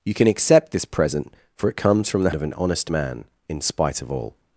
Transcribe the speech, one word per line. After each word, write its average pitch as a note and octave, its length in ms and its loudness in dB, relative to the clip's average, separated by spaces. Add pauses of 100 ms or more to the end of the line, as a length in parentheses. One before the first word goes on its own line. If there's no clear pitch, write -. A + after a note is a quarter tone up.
You G#2 100 -4
can A2+ 140 4
accept D3+ 440 4
this F#2 140 -4
present D2+ 480 -2 (280)
for - 80 0
it - 80 -6
comes G#2 320 2
from F#2+ 140 0
the F#2 100 2
of D2+ 80 -6
an D2+ 160 -6
honest F2+ 320 -2
man C#2 380 -4 (240)
in D#2 100 -6
spite D2 420 -2
of B1+ 80 -12
all. A#1+ 280 -8 (180)